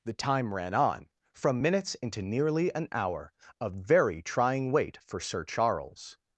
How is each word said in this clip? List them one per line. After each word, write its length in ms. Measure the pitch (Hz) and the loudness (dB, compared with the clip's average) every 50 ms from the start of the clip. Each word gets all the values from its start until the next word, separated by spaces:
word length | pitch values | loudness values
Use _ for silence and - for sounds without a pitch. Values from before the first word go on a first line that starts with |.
| _ | _
The 100 | 113 110 | -8 -6
time 420 | - - 135 135 135 123 107 98 | -2 0 0 2 2 0 -2 -2
ran 180 | 95 87 90 95 | -4 -4 0 2
on, 360 | 120 143 113 69 - - _ _ _ _ _ | 4 4 4 2 -2 -10 _ _ _ _ _
from 320 | _ - - 147 127 120 | _ 0 0 0 2 2
minutes 340 | 135 165 185 196 190 - - | 2 2 2 2 0 -4 -8
into 260 | - - 113 - 107 | -6 -6 -6 -4 -4
nearly 520 | 95 98 107 131 147 156 151 160 175 180 - | -4 -2 0 0 0 2 2 0 0 0 -2
an 140 | 156 160 - - | -4 -6 -4 -2
hour, 400 | 110 101 92 87 73 73 80 _ _ - - - _ | -2 -2 -2 -2 -4 -8 -12 _ _ -20 -20 -10 _
a 100 | - 104 | -6 -6
very 540 | 92 95 92 101 156 180 147 110 82 80 87 | -6 -8 2 6 6 6 6 4 0 -4 -8
trying 480 | - - 131 120 127 131 135 131 127 | -4 2 2 2 4 2 0 0 0
wait 260 | 131 151 98 78 - - _ | 2 0 0 0 -6 -16 _
for 160 | - - 92 | -8 -8 -8
Sir 240 | - - - 92 80 | -6 -6 -6 -6 -6
Charles. 760 | - - - 113 117 101 78 69 - - - - - - _ _ _ _ | -4 0 2 2 2 2 0 -4 -10 -14 -18 -18 -18 -20 _ _ _ _